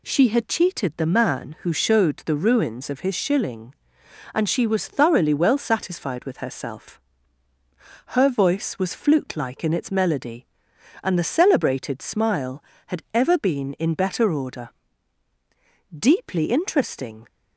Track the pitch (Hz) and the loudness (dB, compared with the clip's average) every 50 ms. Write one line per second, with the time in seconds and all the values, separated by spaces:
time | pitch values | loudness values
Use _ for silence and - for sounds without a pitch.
0 | _ - - - 262 214 214 240 226 - - - 339 370 - - - 160 - - | _ -2 2 4 4 4 4 0 -2 -2 0 2 2 2 2 -2 -4 -4 -2 -2
1 | 160 160 180 226 233 180 139 127 - - 156 - - 175 160 - - - 220 220 | 0 2 2 2 2 2 0 -2 -6 -12 -16 -6 -4 -4 -2 -2 0 2 2 2
2 | 196 160 139 - - - 151 147 170 220 254 233 165 120 110 123 127 - 143 - | 2 2 0 -4 -4 -2 -2 0 2 2 2 2 2 0 -4 -8 -8 -8 -8 -4
3 | - 190 185 - - - 285 285 208 135 117 110 110 120 - _ _ _ _ _ | -4 -6 -4 -4 -2 0 0 0 0 -2 -6 -10 -14 -18 -20 _ _ _ _ _
4 | _ - - - - - - - 214 - - - 240 214 220 202 - - - - | _ -20 -20 -20 -20 -4 -2 -2 0 0 0 0 2 2 2 -2 -2 -4 0 2
5 | 285 349 349 220 160 151 147 143 165 202 269 277 - - 226 214 - - 180 - | 4 4 4 4 4 2 2 2 4 2 2 0 0 -2 -2 -2 -2 -12 -14 -8
6 | - 139 127 127 - 135 123 - 131 135 - - - 120 107 110 - - - _ | -6 -6 -6 -6 -8 -10 -8 -8 -8 -10 -8 -8 -8 -8 -8 -10 -14 -20 -20 _
7 | _ _ _ _ _ _ _ _ _ _ _ _ _ _ _ _ - - - - | _ _ _ _ _ _ _ _ _ _ _ _ _ _ _ _ -20 -20 -20 -20
8 | _ - - 247 269 277 247 - 196 175 175 196 - - - - 190 175 - - | _ -2 2 2 2 4 4 4 2 2 2 0 -4 -10 -4 -4 -4 -4 -4 -2
9 | - 294 311 311 - - - 160 135 123 127 - - 156 160 160 - - 190 190 | 2 4 4 4 2 -4 -6 -6 -6 -6 -6 -4 -2 -2 -2 -2 -2 -2 0 0
10 | 190 180 156 131 - 123 113 120 _ _ _ _ _ _ _ _ - - - - | 2 2 0 -2 -4 -8 -10 -10 _ _ _ _ _ _ _ _ -20 -20 -20 -6
11 | - 190 185 175 165 - - - 349 415 381 196 160 139 131 135 - - 131 - | -2 0 0 0 0 0 2 4 4 6 4 4 2 0 0 -2 -4 -6 -8 -8
12 | - - - 214 220 226 202 151 131 127 131 - _ _ _ _ _ - 185 175 | -8 -8 -4 -2 0 0 0 -2 -2 -6 -8 -10 _ _ _ _ _ -8 -8 -8
13 | _ _ - 226 262 285 349 339 - 190 147 139 135 135 139 _ 165 165 160 - | _ _ 0 0 2 2 2 2 2 0 0 0 -4 -6 -4 _ 0 0 0 0
14 | 185 196 - - 233 202 160 143 131 127 - 131 120 - _ _ _ _ _ _ | -2 -2 0 0 0 0 0 -2 -4 -6 -8 -12 -14 -14 _ _ _ _ _ _
15 | _ _ _ _ _ _ _ _ _ _ _ _ _ _ _ _ _ _ 175 147 | _ _ _ _ _ _ _ _ _ _ _ _ _ _ _ _ _ _ -14 0
16 | 175 240 330 480 - - - 170 156 - - 294 381 - - 302 - - - - | 4 4 4 4 0 -4 -2 -2 0 2 0 0 0 0 0 -2 -2 -2 -6 -10
17 | 127 113 110 110 117 _ _ _ _ _ _ | -10 -12 -12 -16 -20 _ _ _ _ _ _